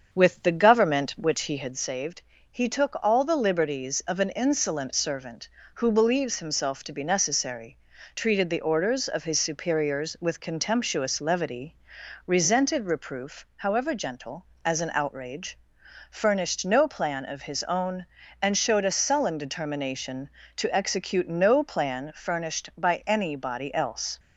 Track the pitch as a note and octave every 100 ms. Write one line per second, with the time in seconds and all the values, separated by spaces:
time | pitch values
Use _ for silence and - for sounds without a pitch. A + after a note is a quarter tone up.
0 | _ F3+ F3+ - F3+ E3 G#3 A#3+ F3+ C#3+
1 | C#3 - D#3+ D3 - C#3 C#3 C3 - B2+
2 | D3 F3+ _ _ _ - A#3+ B3+ C#4 -
3 | G#3 A#3 C#4 D#4+ G#3 F3 D3+ C#3 C3 C#3
4 | - F3+ G3 - C4 C#4+ - D3+ C3 -
5 | D#3 C3+ B2+ A#2 - - - - A#3 G#3+
6 | A3+ C4 C4 - E3 D3 C#3 C3+ - D3
7 | D3 G3 D#3+ C#3 C3+ B2 A2+ _ _ -
8 | - - A3+ G3+ F3 E3 - D#3+ G3 C4
9 | - D#3+ D#3+ D#3 - D3+ F3 D#3+ D3 C#3+
10 | D#3+ - E3+ - - D#3+ - A#3+ A3+ D#3+
11 | C3 - D3 F3+ D#3 B2 C#3+ _ - -
12 | - - - F3+ D#3+ A#3 C#4 D4+ F#3+ D#3
13 | - C3+ C3+ - - - G3+ G#3+ C#4+ C4+
14 | C#3+ B2 A#2 D#3 _ - E3 E3 E3+ -
15 | D3 C3 B2+ C#3+ F#3+ - _ _ - -
16 | - - G#3+ G3 F3 - F#3 A#3 D4+ -
17 | D#3+ C#3 C3 C#3 - C#3 - F3+ F#3 F#3
18 | F3+ - - - G3 G3+ - G#3+ F#3+ -
19 | - C#4+ A3+ D#3 C#3+ F3 D3+ C#3+ C3+ C3+
20 | - C3 C#3+ - - - - G3 G3+ G3
21 | - F#3 E3+ E3+ G3 C#4 D4 F3 C#3+ B2+
22 | D3 - - E3+ E3 - - - F3+ F3
23 | - G#3+ F3 C#3+ C3+ B2 C#3+ - B2+ -
24 | - - _